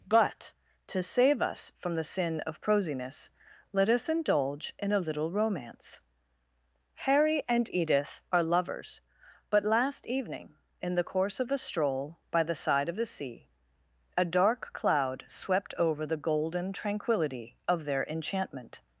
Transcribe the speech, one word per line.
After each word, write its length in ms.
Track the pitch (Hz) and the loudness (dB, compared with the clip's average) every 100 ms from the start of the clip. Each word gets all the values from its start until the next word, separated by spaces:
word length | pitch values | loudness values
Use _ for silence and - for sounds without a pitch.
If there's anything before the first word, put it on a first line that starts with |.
| 190 | 4
But, 440 | 220 190 - - _ _ _ - | 4 4 -2 -14 _ _ _ -6
to 160 | 190 | 0
save 400 | 180 - 262 262 | 2 4 4 4
us 280 | 123 - - _ | 0 -2 -6 _
from 160 | 175 | -2
the 100 | 165 | 0
sin 360 | 160 - 170 160 | 0 0 0 -2
of 200 | - 160 | -4 -6
prosiness, 720 | - 208 180 131 127 - - _ - - _ | 2 2 2 -4 -4 -4 -6 _ -20 -20 _
let 160 | 190 196 | 0 4
us 220 | 240 - | 2 2
indulge 640 | 330 302 156 135 147 - - | 0 2 2 2 -4 -10 -6
in 120 | 196 | 0
a 80 | 202 | 0
little 300 | 160 151 160 | 0 -2 -2
romance. 720 | 196 220 175 120 - - - _ _ _ _ _ _ _ _ _ | 0 0 -2 -6 -10 -6 -6 _ _ _ _ _ _ _ _ _
Harry 480 | - - 277 311 311 - | -6 2 4 4 0 0
and 220 | 240 233 | 0 0
Edith 480 | 180 160 143 143 - _ | -2 2 2 0 -12 _
are 100 | 175 | 0
lovers; 600 | 165 175 170 92 - - _ _ - - _ | 2 0 0 -8 -8 -12 _ _ -20 -20 _
but 120 | 208 | 2
last 440 | 208 220 269 - - | 4 2 2 -4 -4
evening, 480 | 262 202 139 - _ _ _ | -4 -4 -8 -10 _ _ _
in 140 | 180 | -2
the 80 | 180 | 0
course 360 | 175 185 196 - | 0 0 -2 -2
of 120 | 254 | -2
a 60 | 185 | -4
stroll 600 | - - 143 131 143 165 _ | -4 0 0 0 -6 -10 _
by 100 | 170 | -2
the 140 | 160 | 0
side 340 | 160 - 139 147 | 0 2 2 0
of 60 | |
the 100 | 185 | -2
sea, 460 | 226 - 131 117 _ _ _ _ _ _ _ - | -4 -4 -6 -10 _ _ _ _ _ _ _ -2
a 80 | |
dark 480 | 175 180 185 254 - | 2 4 4 2 -8
cloud 500 | - 202 151 135 131 - | -2 2 4 2 -4 -4
swept 480 | - - 185 - | -4 0 0 0
over 320 | - 170 151 151 | 0 0 0 -2
the 100 | 156 | -2
golden 560 | 160 156 160 175 185 | 0 0 0 -2 -4
tranquillity 840 | 190 208 208 - 214 151 131 113 _ - | -4 -4 -2 0 2 0 -2 -10 _ -2
of 180 | 175 | 0
their 180 | 147 135 | 0 -2
enchantment. 760 | - 160 151 190 190 135 120 - _ _ | 0 -4 -2 -2 -4 -6 -12 -18 _ _